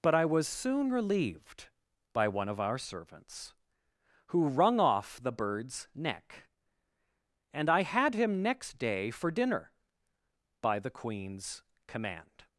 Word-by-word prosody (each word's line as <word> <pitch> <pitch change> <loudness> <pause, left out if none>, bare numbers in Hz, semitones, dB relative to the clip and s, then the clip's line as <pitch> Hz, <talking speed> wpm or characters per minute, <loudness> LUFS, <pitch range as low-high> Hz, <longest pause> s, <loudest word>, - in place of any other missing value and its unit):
But 160 -1 +6
I 165 0 +6
was 160 -1 +3
soon 265 +1 0
relieved 200 - -2 0.4
by 110 -1 +4
one 100 0 -2
of 105 0 -5
our 100 +4 0
servants, 90 - -11 0.7
who 170 -3 +3
wrung 215 - +5
off 100 - +3
the 125 0 -2
bird's 110 +2 -5
neck, - - -7 1.0
and 150 +2 -2
I 165 +3 +7
had 250 +8 +3
him 215 -4 +2
next 235 - -2
day 105 -4 -1
for 170 +8 -2
dinner, 245 +1 0 0.9
by 105 -1 +2
the 130 - -6
queen's 95 -5 -8 0.2
command. 100 -8 -8
130 Hz, 135 wpm, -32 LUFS, -, 1.0 s, I